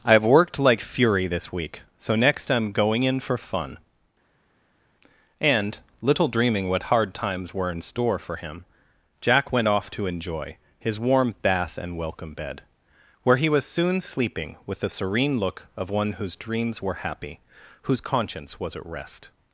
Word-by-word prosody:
I've 110 -2 +7
worked 160 +10 +7
like 130 -7 +5
fury 100 -5 +2
this 85 0 -3
week, 85 -4 -7 0.2
so 110 - -1
next 130 +8 +4
I'm 115 -6 +2
going 110 +4 +2
in 130 0 +2
for 125 -1 -2
fun;" 95 - -6 1.6
and, 105 0 +2 0.2
little 145 -2 +3
dreaming 115 -5 +1
what 95 0 0
hard 110 -6 +2
times 95 -5 -4
were 95 -2 -2
in 85 -1 -6
store 120 +5 0
for - - -8
him, - - -11 0.6
Jack 140 0 +4
went 120 -4 +3
off 105 -1 +1
to 105 - -5
enjoy 85 -2 -6 0.2
his 110 -2 -2
warm 125 -1 +2
bath 90 -3 +1
and 85 -1 -7
welcome 80 -1 -8
bed, - - -9 0.6
where 125 0 +7
he 155 +4 +2
was 145 -3 +3
soon 180 +2 +2
sleeping 130 - -3
with - - -7
the - - -1
serene 125 +8 0
look 95 -4 -4
of - - -6
one 105 0 -1
whose 95 -6 -6
dreams 115 0 -3
were 95 -3 -5
happy, - - -8 0.4
whose - - +1
conscience - - -3
was - - -6
at - - -11
rest. - - -10
110 Hz, 170 wpm, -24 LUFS, 95-125 Hz, 1.6 s, I've